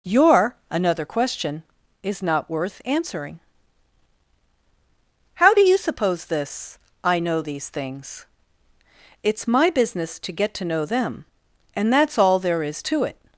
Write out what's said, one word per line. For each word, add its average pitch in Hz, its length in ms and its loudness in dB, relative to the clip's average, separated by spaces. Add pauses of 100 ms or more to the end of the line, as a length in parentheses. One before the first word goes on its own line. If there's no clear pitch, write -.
Your 240 520 4 (140)
another 170 360 0
question 160 580 -4 (380)
is 196 220 -6
not 160 260 0
worth 160 360 -4
answering. 180 540 -6 (2000)
How 381 180 6
do 403 80 6
you 381 160 6
suppose 190 480 -2
this - 520 -6 (260)
I 180 160 2
know 170 220 -2
these 147 280 -10
things? 135 560 -10 (1000)
It's 214 240 -2
my 262 220 4
business 220 520 -2
to - 120 -10
get 202 220 -2
to 190 100 -8
know 160 200 -2
them, 180 400 -4 (500)
and 214 180 0
that's 294 240 2
all 190 220 4
there 170 240 -2
is 151 200 -6
to 302 200 -2
it. - 160 -6 (180)